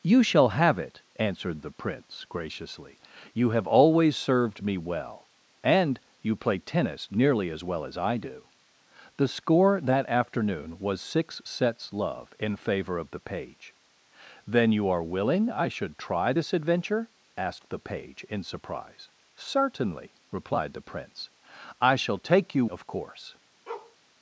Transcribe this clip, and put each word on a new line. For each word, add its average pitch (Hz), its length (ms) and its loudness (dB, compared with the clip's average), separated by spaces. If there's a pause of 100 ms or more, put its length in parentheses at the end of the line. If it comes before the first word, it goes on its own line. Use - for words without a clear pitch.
You 233 200 6
shall 143 260 6
have 120 300 2
it," 69 240 -10 (140)
answered 90 440 -2
the 76 80 -10
Prince, - 580 -10
graciously." 78 720 -12 (380)
You 117 160 4
have 110 160 2
always 156 500 6
served 123 460 0
me 101 120 0
well, 82 540 -6 (340)
and 147 360 2 (220)
you 107 140 0
play 101 220 0
tennis 95 540 -4
nearly 107 400 2
as 80 120 -8
well 85 220 -4
as 67 140 -10
I 104 180 0
do." 67 300 -10 (680)
(The 135 100 2
score 185 520 4
that 131 300 0
afternoon 101 680 -2
was 98 240 -2
six - 420 -4
sets - 480 -2
love 76 460 -4
in 107 160 -2
favor 92 420 -2
of 80 140 -6
the - 80 -10
Page.) - 560 -12 (720)
"Then 113 240 4
you 104 180 2
are 87 140 2
willing 110 480 0
I 139 160 -2
should 90 320 -8
try 98 340 -2
this 156 220 -2
adventure?" 175 580 -2 (260)
asked 92 320 -6
the 90 100 -8
Page, - 500 -12
in 101 140 -6
surprise." - 680 -12 (260)
Certainly," 117 800 -4 (180)
replied 82 440 -4
the - 120 -14
Prince." - 420 -12 (520)
I 127 160 6
shall 104 220 -2
take 185 360 2
you 131 120 4
of 92 200 -10
course." - 500 -10 (840)